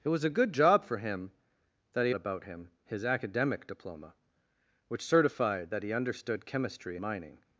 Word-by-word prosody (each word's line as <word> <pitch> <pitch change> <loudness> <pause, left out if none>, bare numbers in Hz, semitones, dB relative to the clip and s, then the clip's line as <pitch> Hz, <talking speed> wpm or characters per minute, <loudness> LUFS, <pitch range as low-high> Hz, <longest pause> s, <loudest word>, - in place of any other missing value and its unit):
It 150 - -1
was 165 -1 +1
a 160 - +2
good 240 - +3
job 175 +6 +7
for 115 - -4
him 100 -3 -6 0.6
that 120 0 +2
he 125 - +2
about 95 -5 -5
him 85 -2 -14 0.2
his 110 -1 -7
academic 125 +1 0
diploma, 80 -4 -13 0.7
which - - -6
certified 105 - +3
that 105 +1 -4
he 105 +1 -4
understood 125 +1 -3
chemistry 125 -9 -5
mining. 100 -6 -7
110 Hz, 165 wpm, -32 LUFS, 95-135 Hz, 0.7 s, job